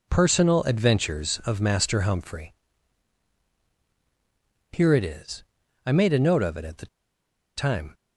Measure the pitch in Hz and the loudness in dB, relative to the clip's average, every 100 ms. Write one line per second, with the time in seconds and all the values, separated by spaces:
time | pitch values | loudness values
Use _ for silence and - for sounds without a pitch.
0 | _ - 175 - 175 170 - 113 120 107 | _ 2 2 4 2 2 0 0 2 2
1 | - 76 76 - - 101 104 101 - 110 | 0 -6 -6 -6 -6 -2 0 0 0 -2
2 | 95 92 - 82 80 _ _ _ _ _ | 0 -2 -6 -14 -16 _ _ _ _ _
3 | _ _ _ _ _ _ _ _ _ _ | _ _ _ _ _ _ _ _ _ _
4 | _ _ _ _ _ _ _ - 170 143 | _ _ _ _ _ _ _ 0 4 4
5 | 90 76 - - - _ _ _ - 147 | 0 -8 -14 -16 -18 _ _ _ 0 2
6 | 202 139 147 175 90 80 80 80 - _ | 2 2 2 2 0 -4 -10 -12 -18 _
7 | _ _ _ _ _ - 139 104 73 - | _ _ _ _ _ -6 -4 -4 -6 -16
8 | _ | _